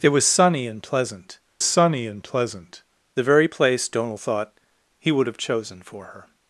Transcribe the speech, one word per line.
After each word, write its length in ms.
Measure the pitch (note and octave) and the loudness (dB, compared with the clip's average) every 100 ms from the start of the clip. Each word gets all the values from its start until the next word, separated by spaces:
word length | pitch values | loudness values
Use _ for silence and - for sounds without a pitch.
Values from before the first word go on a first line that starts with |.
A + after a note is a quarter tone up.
It 80 | D3+ | 4
was 160 | C#3+ | 2
sunny 400 | - - F3+ D#3 | 2 4 2 2
and 160 | A#2+ A2 | -6 -10
pleasant 560 | - C3+ B2 G2 F2+ - _ _ | -4 -4 -4 -8 -18 -20 _ _
sunny 420 | - - E3+ C#3+ | 0 4 4 2
and 160 | A2+ G#2 | -6 -10
pleasant 600 | - B2+ A#2 G2+ E2 - _ _ _ | -6 -4 -4 -6 -18 -20 _ _ _
the 80 | - | -4
very 260 | B2 D3 D#3+ | 4 4 4
place, 400 | - C#3 B2+ - | 2 2 2 -2
Donal 300 | A#2 A#2 G#2+ | -4 -4 -6
thought, 400 | - G#2+ G#2+ _ _ _ _ _ | -4 -4 -4 _ _ _ _ _
he 140 | D#3+ | -2
would 160 | C#3+ A#2+ | 0 0
have 100 | - | -4
chosen 420 | - A#2 G#2+ F#2 | -4 -4 -6 -16
for 260 | - G#2 F#2 | -18 -18 -18
her. 220 | G2 - _ | -20 -20 _